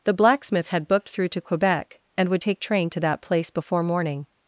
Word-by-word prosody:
The 210 Hz, -, +2 dB
blacksmith 215 Hz, -, +4 dB
had 170 Hz, -5 st, -2 dB
booked 195 Hz, +3 st, +2 dB
through 185 Hz, -2 st, -1 dB
to 180 Hz, +1 st, -5 dB
Quebec, 175 Hz, +1 st, 0 dB, 0.2 s
and 185 Hz, -1 st, +3 dB
would 185 Hz, -1 st, +1 dB
take 195 Hz, +2 st, -2 dB
train 190 Hz, -6 st, +1 dB
to 170 Hz, 0 st, -4 dB
that 155 Hz, -3 st, 0 dB
place 165 Hz, -2 st, -1 dB
before 170 Hz, +1 st, -2 dB
morning. 160 Hz, -5 st, -2 dB
180 Hz, 215 wpm, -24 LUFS, 165-195 Hz, 0.2 s, blacksmith